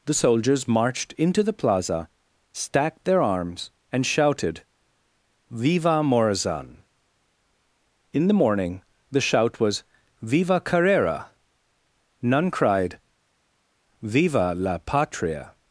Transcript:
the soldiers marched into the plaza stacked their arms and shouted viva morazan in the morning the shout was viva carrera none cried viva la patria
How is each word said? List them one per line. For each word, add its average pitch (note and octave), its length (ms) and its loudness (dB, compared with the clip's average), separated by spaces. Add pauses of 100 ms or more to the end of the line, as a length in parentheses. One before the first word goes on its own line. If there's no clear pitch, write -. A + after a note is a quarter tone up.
the D3+ 80 -2
soldiers B2+ 540 2
marched A#2+ 460 0
into F3+ 300 0
the G#3 100 -2
plaza F2+ 560 -2 (440)
stacked - 520 -8
their F#3 160 0
arms F2+ 500 -6 (200)
and B2+ 140 -4
shouted C#3 580 -2 (880)
viva D#3 520 0
morazan G2 720 0 (1300)
in D#3 160 0
the G3 120 2
morning G2 420 0 (300)
the C3 100 0
shout A#2+ 380 2
was G#2 240 0 (380)
viva E3+ 380 0
carrera E3+ 720 0 (920)
none C#3 280 0
cried G2 500 0 (1040)
viva A2+ 540 2
la F#2 220 -2
patria E2+ 760 -4 (180)